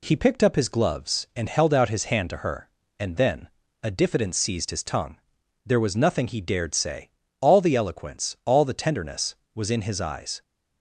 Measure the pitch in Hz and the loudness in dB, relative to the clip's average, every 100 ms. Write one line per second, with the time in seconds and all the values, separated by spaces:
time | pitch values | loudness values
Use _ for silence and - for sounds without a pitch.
0 | - 156 254 247 202 - 123 117 101 71 | 0 2 2 4 2 4 0 2 0 0
1 | - - - - 107 - 160 139 117 107 | -4 -6 -6 -6 -2 2 4 4 2 0
2 | - 113 85 80 92 67 - _ _ _ | -2 -2 -2 -4 -6 -6 -12 _ _ _
3 | 101 85 127 73 - _ _ _ 110 92 | -6 0 0 0 -12 _ _ _ -8 0
4 | 180 - 98 - - 87 - - - 113 | 0 2 -2 -2 -2 -4 -4 -8 -4 -4
5 | 73 - _ _ _ _ - 123 110 98 | -4 -12 _ _ _ _ 0 2 2 2
6 | 160 - 120 113 90 95 82 - 82 69 | 2 2 -4 -6 -2 -2 -2 -4 -4 -8
7 | - _ _ _ 139 196 175 123 98 - | -14 _ _ _ 6 6 6 2 0 -6
8 | 76 67 - - - 135 143 113 160 135 | -12 -8 -10 -6 2 4 4 0 -2 -2
9 | 78 71 - - _ 110 101 117 101 95 | -4 -6 -8 -8 _ -6 -2 -2 -2 -4
10 | 82 65 - - _ _ _ _ | -4 -6 -10 -12 _ _ _ _